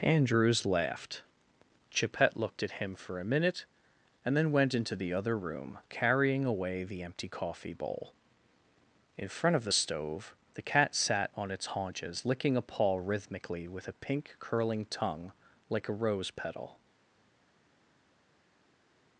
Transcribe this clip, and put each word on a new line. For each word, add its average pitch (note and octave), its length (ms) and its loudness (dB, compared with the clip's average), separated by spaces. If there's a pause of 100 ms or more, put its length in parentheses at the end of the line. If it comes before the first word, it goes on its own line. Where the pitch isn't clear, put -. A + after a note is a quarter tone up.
Andrews A#2+ 600 6
laughed. E2+ 560 0 (720)
Chipette - 420 4
looked A2 280 -2
at G2+ 80 -4
him G2 240 -6
for F#2 240 -8
a F2+ 60 -4
minute D#3 400 0 (600)
and C3 100 2
then D#3 160 4
went C#3 220 4
into A#2 220 0
the F#2 180 -2
other G#2+ 240 0
room D#2 400 -6 (140)
carrying C3+ 520 2
away F#2 400 0
the F#2 200 -6
empty F2 240 -8
coffee F2 460 -6
bowl. - 400 -6 (1000)
In G2 120 -6
front E3+ 280 2
of B2 80 2
the G2+ 100 0
stove D#2 600 -2 (220)
the - 60 -8
cat - 340 2
sat - 400 0
on G2+ 160 -4
its - 160 -6
haunches, F2+ 580 -6
licking C3 300 2
a A#2+ 60 2
paw F#2+ 420 2
rhythmically F#2 640 -4
with F#2 220 -8
a - 160 -14
pink C#3+ 340 -2
curling A2+ 500 0
tongue F2 440 -4 (360)
like A2 200 -2
a G#2+ 40 -2
rose G#2 380 0
petal. - 480 -10 (2500)